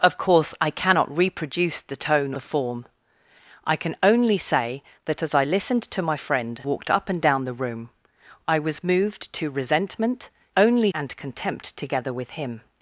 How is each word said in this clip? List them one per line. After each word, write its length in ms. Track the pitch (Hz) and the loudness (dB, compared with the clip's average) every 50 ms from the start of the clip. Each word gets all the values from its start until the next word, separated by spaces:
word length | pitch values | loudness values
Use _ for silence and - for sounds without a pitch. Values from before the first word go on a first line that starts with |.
Of 160 | - 180 - | 4 4 2
course 380 | - - 190 180 165 151 - - - | 2 2 4 4 6 4 2 -2 -2
I 120 | 160 156 | -2 -2
cannot 440 | - - - 185 185 165 - - 143 | -2 -2 0 2 4 4 2 0 2
reproduce 680 | 160 185 190 _ - 165 139 - 170 180 170 - - | 0 0 0 _ -6 -8 -6 -2 -2 -2 -2 -2 -6
the 140 | - - 135 | -8 -10 -10
tone 380 | - - - 151 147 143 139 131 | -8 2 2 4 4 4 0 -4
the 80 | 135 | -8
form; 440 | - - - 147 131 120 120 120 120 - _ _ _ _ _ _ _ _ _ - _ - - - _ | -8 -2 -2 -2 0 -2 -4 -6 -10 -14 _ _ _ _ _ _ _ _ _ -20 _ -20 -20 -8 _
I 120 | - 160 | -2 -2
can 180 | - - 170 - _ - | -2 -2 -6 -2 _ 4
only 340 | 196 226 240 240 226 208 | 4 6 4 4 2 2
say 460 | 180 - - 165 135 117 117 127 139 _ - - _ _ | 0 0 0 0 0 0 -2 -8 -10 _ -20 -20 _ _
that 180 | - 156 - 165 | -4 -2 -2 -2
as 100 | 147 - | 2 2
I 120 | 143 135 | 2 2
listened 380 | 143 170 202 - - 254 240 - | 4 0 0 0 0 0 0 -2
to 180 | - - 196 | -2 -4 -2
my 160 | 175 160 151 | 0 -2 -2
friend 440 | 143 - - 147 127 117 117 117 117 - | -4 -2 -2 -2 0 0 -4 -8 -6 -4
walked 280 | 139 139 - - - | -4 -4 -4 0 0
up 180 | 151 - - - | 0 0 0 -2
and 100 | 185 165 | -4 2
down 240 | - 151 139 135 131 | 4 2 2 2 -2
the 100 | 127 123 | -4 -4
room, 360 | 120 127 120 117 113 117 120 _ _ _ _ _ _ _ - - _ _ | -4 -4 -4 -4 -8 -12 -14 _ _ _ _ _ _ _ -20 -20 _ _
I 120 | - 160 156 | 0 0 0
was 240 | 151 160 151 - - | 0 -2 -4 -2 0
moved 480 | 175 180 185 196 214 208 - - - - | 0 2 2 0 -2 -4 -8 -10 -8 -6
to 160 | - 160 147 | -6 -6 -4
resentment, 800 | 131 139 131 120 151 160 196 185 - - 220 233 254 247 - - _ _ _ _ _ | -4 -4 0 2 2 2 2 -2 -2 -2 -2 -2 -2 -4 -10 -18 _ _ _ _ _
only, 340 | 185 202 233 240 240 226 208 175 | 4 4 6 4 4 2 2 0
and 240 | 160 147 131 - | -2 -6 -8 -8
contempt 580 | - - 139 120 - - 202 - - - - - | -10 -10 -10 -8 -6 -6 -6 -6 -4 -8 -10 -8
together 380 | - 151 135 147 131 123 135 123 | -8 -6 -4 -4 -2 -2 -2 -4
with 180 | 123 127 - | -4 -8 -8
him. 300 | - 165 147 123 117 110 _ _ _ _ | -8 -8 -6 -6 -8 -10 _ _ _ _